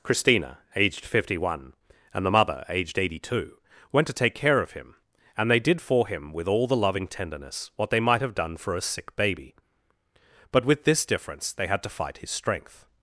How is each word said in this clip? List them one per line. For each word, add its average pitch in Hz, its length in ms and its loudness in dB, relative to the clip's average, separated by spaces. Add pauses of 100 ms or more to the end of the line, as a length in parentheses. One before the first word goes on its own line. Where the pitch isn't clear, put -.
Christina, 95 540 2 (200)
aged 98 280 0
fifty 101 320 0
one, 80 360 -4 (400)
and 95 120 -2
the 95 60 4
mother, 85 380 2
aged 90 280 -2
eighty 87 220 -2
two, 107 340 -6 (380)
went 139 160 2
to 135 60 -8
take 120 200 0
care 143 280 2
of 82 100 -6
him, 64 240 -16 (420)
and 110 140 2
they 120 80 6
did 135 220 2
for 123 260 2
him 76 240 -8
with 82 160 -4
all 110 200 2
the 127 100 2
loving 98 300 0
tenderness 76 680 -10
what 104 160 -2
they 113 80 2
might 117 220 2
have 123 140 -6
done 82 200 -4
for 87 220 -4
a 90 40 -4
sick - 360 -8
baby; 85 380 -2 (1000)
but 127 120 4
with 143 200 4
this 156 200 4
difference - 460 -4
they 95 160 -4
had 98 160 0
to - 60 -6
fight - 300 -6
his - 120 -10
strength. - 540 -4 (180)